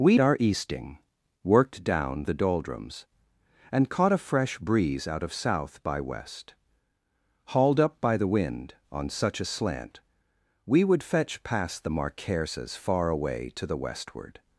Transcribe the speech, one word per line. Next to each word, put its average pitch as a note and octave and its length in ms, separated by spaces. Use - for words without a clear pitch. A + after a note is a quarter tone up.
We F#3+ 180
our C#3 200
easting, C#2+ 580
worked G#2+ 400
down D2 420
the D#2+ 80
doldrums, D2 720
and C3 180
caught F#3+ 220
a G3 40
fresh - 440
breeze F2 480
out D#2+ 160
of D#2+ 100
south E2+ 480
by C#2+ 180
west. B1+ 540
Hauled C#3 340
up D#3 200
by A2+ 160
the G2+ 120
wind, C2+ 480
on C#2+ 180
such - 300
a F#2+ 40
slant, C#2 580
we D#3 180
would F3+ 180
fetch - 400
past F#2+ 400
the - 80
Marquesas D#2 840
far F2 340
away C2+ 460
to F#2+ 100
the D#2+ 100
westward. A#1+ 640